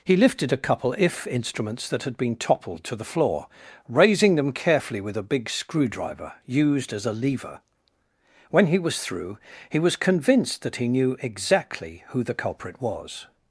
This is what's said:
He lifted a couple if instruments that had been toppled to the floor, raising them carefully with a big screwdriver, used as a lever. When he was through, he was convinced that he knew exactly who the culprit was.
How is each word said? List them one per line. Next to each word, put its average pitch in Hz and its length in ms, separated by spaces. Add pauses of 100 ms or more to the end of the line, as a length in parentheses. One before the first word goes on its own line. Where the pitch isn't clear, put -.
He 185 140
lifted 180 340
a 135 60
couple 127 400
if - 300
instruments 117 600
that 127 140
had 131 140
been 120 180
toppled - 500
to - 100
the 110 100
floor, 104 400 (420)
raising 190 480
them 143 160
carefully 135 480
with 101 160
a 107 80
big 117 260
screwdriver, 87 840 (120)
used 143 460
as 104 140
a 113 80
lever. 113 480 (880)
When 180 180
he 175 120
was 165 240
through, 90 340 (320)
he 151 100
was 170 160
convinced 185 680
that - 140
he 123 100
knew 127 340
exactly 104 880
who 123 140
the 113 100
culprit - 480
was. 80 460 (240)